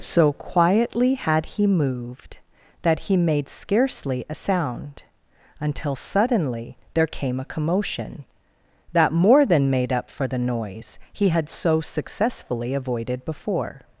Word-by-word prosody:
So 155 -4 +4
quietly 220 - +2
had 160 -11 +1
he 205 -1 0
moved 130 -9 -2 0.4
that 165 -2 +2
he 195 - +1
made 155 -5 +2
scarcely 200 - 0
a 155 - -7
sound, 145 -7 -3 0.6
until 145 -1 -3
suddenly 155 - 0 0.2
there 160 -1 +5
came 130 -4 -4
a 130 - -6
commotion 160 -2 -3 0.7
that - - +4
more 230 - +7
than 150 - +3
made 130 -1 +1
up 125 - -2
for 135 - -3
the 130 -1 -3
noise 115 -3 -4 0.2
he 200 -2 +2
had 165 -2 0
so 160 -2 +1
successfully 150 - -3
avoided 125 -2 -3
before. 160 -2 -4
150 Hz, 135 wpm, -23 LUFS, 130-180 Hz, 0.7 s, more